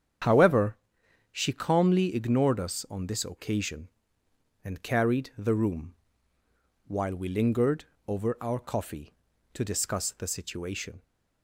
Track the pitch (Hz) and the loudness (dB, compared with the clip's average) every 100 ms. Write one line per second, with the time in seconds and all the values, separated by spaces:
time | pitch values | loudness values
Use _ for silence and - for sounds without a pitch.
0 | _ _ 120 113 180 127 104 - _ _ | _ _ 4 8 8 6 2 -4 _ _
1 | _ _ _ - - - - 165 180 180 | _ _ _ -4 -4 -4 0 4 4 4
2 | 185 117 117 123 139 107 90 - - 98 | 2 -2 0 2 4 2 -2 -8 -8 -8
3 | 92 107 - 90 - 107 95 78 80 _ | -6 -6 -6 -8 -2 -2 -2 -8 -14 _
4 | _ _ _ _ _ _ 98 92 - 120 | _ _ _ _ _ _ -12 -10 -2 2
5 | 117 127 131 - 104 110 110 82 87 _ | 2 0 -2 -4 0 2 2 -2 -10 _
6 | _ _ _ _ _ _ _ _ - 98 | _ _ _ _ _ _ _ _ -8 -4
7 | 98 92 92 95 117 117 123 151 - _ | -2 -4 -2 2 2 4 2 0 -6 _
8 | - 101 110 120 117 120 - 113 - 76 | -6 -2 -2 -2 -4 -6 -2 -4 -4 -12
9 | 76 _ _ _ _ - 104 95 - 98 | -14 _ _ _ _ -6 -4 -2 -2 -4
10 | - - 92 - - 90 87 98 - 87 | -4 -6 -8 -8 -8 -8 -8 -8 -10 -14
11 | _ _ _ _ | _ _ _ _